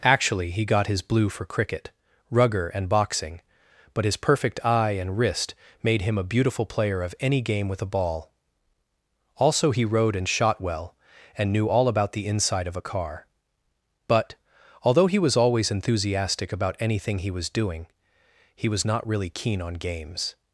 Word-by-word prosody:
Actually 90 Hz, -2 st, +4 dB
he 110 Hz, +5 st, -2 dB
got 105 Hz, -2 st, +3 dB
his 100 Hz, -3 st, 0 dB
blue 110 Hz, +1 st, +2 dB
for -, -, -8 dB
cricket, -, -, -4 dB, 0.4 s
rugger, 110 Hz, -8 st, +3 dB
and 95 Hz, -1 st, -5 dB
boxing, 95 Hz, -6 st, 0 dB, 0.5 s
but 110 Hz, -, -1 dB
his 100 Hz, -4 st, +1 dB
perfect 135 Hz, -1 st, +1 dB
eye 115 Hz, -2 st, +3 dB
and 95 Hz, 0 st, -4 dB
wrist 120 Hz, 0 st, 0 dB, 0.3 s
made 110 Hz, -2 st, +3 dB
him 110 Hz, +2 st, -1 dB
a 95 Hz, -, -1 dB
beautiful 120 Hz, +4 st, +1 dB
player 100 Hz, -1 st, -1 dB
of 90 Hz, 0 st, -6 dB
any 135 Hz, 0 st, +2 dB
game 105 Hz, -4 st, -2 dB
with 95 Hz, 0 st, -6 dB
a 95 Hz, -, -5 dB
ball. 85 Hz, -4 st, -3 dB, 1.1 s
Also 155 Hz, 0 st, +4 dB
he 120 Hz, -2 st, +1 dB
rode 110 Hz, -1 st, +2 dB
and 95 Hz, -1 st, -4 dB
shot 110 Hz, +3 st, +3 dB
well, 85 Hz, -2 st, -7 dB, 0.4 s
and 100 Hz, -2 st, 0 dB
knew 110 Hz, +1 st, +2 dB
all 125 Hz, +3 st, +4 dB
about 105 Hz, -4 st, +1 dB
the 105 Hz, -3 st, -5 dB
inside 100 Hz, -3 st, +1 dB
of 90 Hz, +1 st, -8 dB
a -, -, -5 dB
car. -, -, -7 dB, 0.8 s
But, -, -, +2 dB, 0.5 s
although 145 Hz, +10 st, +6 dB
he 200 Hz, +2 st, +2 dB
was 155 Hz, -, +3 dB
always 120 Hz, -4 st, +4 dB
enthusiastic 100 Hz, -2 st, -1 dB
about 95 Hz, -, -2 dB
anything 110 Hz, -3 st, -2 dB
he 100 Hz, -, -4 dB
was 90 Hz, -3 st, -4 dB
doing, 90 Hz, -6 st, -3 dB, 0.7 s
he 115 Hz, -, -2 dB
was 105 Hz, -3 st, 0 dB
not 115 Hz, +2 st, -1 dB
really 105 Hz, -5 st, -2 dB
keen 100 Hz, +1 st, -3 dB
on 85 Hz, 0 st, -8 dB
games. 85 Hz, 0 st, -5 dB
105 Hz, 175 wpm, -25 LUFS, 95-115 Hz, 1.1 s, although